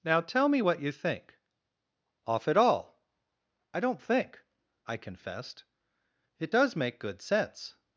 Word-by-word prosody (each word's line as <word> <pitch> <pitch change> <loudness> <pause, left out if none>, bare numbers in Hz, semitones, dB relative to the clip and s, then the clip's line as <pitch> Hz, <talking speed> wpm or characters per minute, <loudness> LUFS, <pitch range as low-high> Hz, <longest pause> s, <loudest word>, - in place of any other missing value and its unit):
Now 160 0 +4
tell 255 +12 +3
me 285 -3 +4
what 175 -7 +2
you 145 0 -2
think 145 - -5 0.9
off 115 +5 -1
it 155 - +3
all." 230 +3 +4 0.7
"I - - -1
don't 250 0 -1
think," 255 +3 -1 0.4
I - - -4
confessed. - - -12 0.7
"It 160 - -6
does 255 +2 +4
make 120 -1 -2
good 100 -4 -8
sense." - - -2
170 Hz, 145 wpm, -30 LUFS, -, 0.9 s, Now